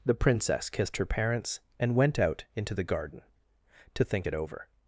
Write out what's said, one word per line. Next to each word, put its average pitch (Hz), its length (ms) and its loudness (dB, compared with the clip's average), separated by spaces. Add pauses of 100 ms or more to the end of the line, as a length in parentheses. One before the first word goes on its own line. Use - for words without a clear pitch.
The 120 120 2
Princess - 540 2
kissed - 280 -4
her 95 80 0
parents 113 540 -2 (200)
and 120 160 2
went 143 220 4
out 87 280 2 (100)
into 107 180 -4
the 95 100 -2
garden 78 380 -4 (720)
to - 100 2
think 98 240 0
it 78 80 -2
over. 78 360 -6 (200)